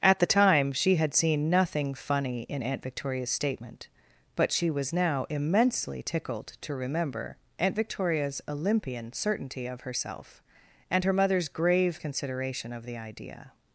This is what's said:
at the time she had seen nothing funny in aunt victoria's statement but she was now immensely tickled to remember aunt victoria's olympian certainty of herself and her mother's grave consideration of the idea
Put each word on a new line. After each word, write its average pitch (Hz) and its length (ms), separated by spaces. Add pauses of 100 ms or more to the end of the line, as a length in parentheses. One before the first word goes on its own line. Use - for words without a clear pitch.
at 190 160
the 180 60
time 160 480
she 185 220
had 156 180
seen 156 360
nothing 160 440
funny 135 560
in 135 140
aunt 131 180
victoria's 131 480
statement - 580 (480)
but - 160
she - 180
was 139 220
now 165 380
immensely 151 720
tickled - 600
to - 120
remember 131 640 (220)
aunt 185 160
victoria's 165 720
olympian 147 680
certainty 131 540
of 123 140
herself - 600 (460)
and 185 140
her 190 100
mother's 190 340
grave 175 540
consideration 131 760
of 120 120
the 120 140
idea 110 540 (220)